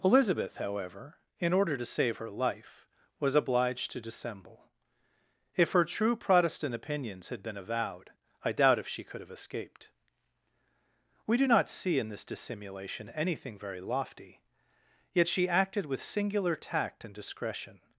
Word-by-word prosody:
Elizabeth, 215 Hz, -1 st, +4 dB
however, 100 Hz, -, -6 dB, 0.2 s
in 170 Hz, -1 st, +1 dB
order 185 Hz, -6 st, +3 dB
to 120 Hz, -, -4 dB
save 115 Hz, 0 st, +1 dB
her 115 Hz, -1 st, -8 dB
life, 125 Hz, +5 st, -4 dB, 0.3 s
was 140 Hz, 0 st, +1 dB
obliged 125 Hz, -3 st, +2 dB
to 125 Hz, -, -6 dB
dissemble. 115 Hz, -3 st, -6 dB, 0.9 s
If 175 Hz, -, +4 dB
her 175 Hz, -2 st, +6 dB
true 220 Hz, +7 st, +2 dB
Protestant 170 Hz, -, +3 dB
opinions 115 Hz, -, -5 dB
had 120 Hz, -6 st, -7 dB
been 110 Hz, -3 st, -6 dB
avowed, 100 Hz, -2 st, -4 dB, 0.3 s
I -, -, +1 dB
doubt -, -, +6 dB
if -, -, -8 dB
she -, -, -5 dB
could -, -, -11 dB
have -, -, -15 dB
escaped. -, -, -8 dB, 1.4 s
We 230 Hz, +2 st, +4 dB
do 270 Hz, +1 st, +4 dB
not 235 Hz, -5 st, +6 dB
see 170 Hz, -7 st, +3 dB
in 110 Hz, -, -4 dB
this 105 Hz, -2 st, -3 dB
dissimulation 100 Hz, -1 st, -4 dB
anything 155 Hz, -, -3 dB
very 95 Hz, -2 st, -8 dB
lofty; -, -, -5 dB, 0.7 s
yet 170 Hz, -1 st, +4 dB
she 180 Hz, +1 st, +3 dB
acted 190 Hz, +2 st, +2 dB
with 135 Hz, -2 st, -3 dB
singular 205 Hz, -4 st, +1 dB
tact 160 Hz, -3 st, -3 dB
and 105 Hz, -3 st, -12 dB
discretion. 105 Hz, 0 st, -5 dB
135 Hz, 150 wpm, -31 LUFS, 110-180 Hz, 1.4 s, her